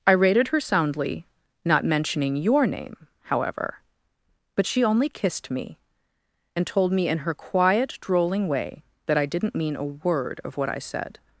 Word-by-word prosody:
I 195 - +9
rated 190 +7 +6
her 315 - +3
soundly, 155 - -1 0.4
not 160 -3 +4
mentioning 150 -3 +1
your 240 - +4
name, - - -8 0.2
however; - - -3 0.8
but - - +2
she 250 - +2
only 230 +6 +3
kissed 190 - -3
me, 130 -11 -6 0.8
and 175 0 0
told 185 -2 +2
me 185 -2 +2
in 160 +1 0
her 160 +3 -2
quiet 185 - +2
drolling 185 +2 +1
way 145 +1 -3 0.2
that 150 - +2
I 145 - +3
didn't 175 +9 -3
mean 155 -2 -1
a 140 - -5
word 145 -1 -2
of - - -10
what - - -1
I - - -4
said. - - -7
175 Hz, 170 wpm, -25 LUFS, 150-195 Hz, 0.8 s, I